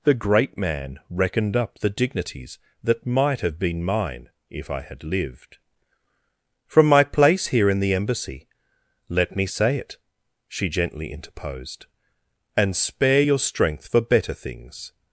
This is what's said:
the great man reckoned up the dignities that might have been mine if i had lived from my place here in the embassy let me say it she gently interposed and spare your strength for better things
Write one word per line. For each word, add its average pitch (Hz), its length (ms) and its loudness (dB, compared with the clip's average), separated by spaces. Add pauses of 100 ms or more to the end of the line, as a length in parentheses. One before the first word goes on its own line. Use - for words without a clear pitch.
the 143 120 4
great 110 420 2
man 71 420 -4 (100)
reckoned 95 460 0
up 120 240 -2
the 107 100 0
dignities 101 680 -6 (260)
that 113 220 0
might 131 360 0
have 82 180 -2
been 85 240 -2
mine 87 460 -4 (200)
if 73 200 -10
i 67 120 -4
had 67 220 -16
lived 78 540 -6 (1080)
from 156 220 6
my 143 160 6
place 151 440 2
here 104 220 2
in 98 100 0
the 98 140 0
embassy 95 540 -4 (600)
let 87 260 0
me 98 100 0
say 117 320 0
it - 220 -10 (500)
she - 200 -4
gently 80 440 -4
interposed 69 760 -12 (680)
and 98 200 2
spare 135 460 2
your 143 180 4
strength - 500 0
for 120 120 4
better 113 340 2
things - 580 -14 (200)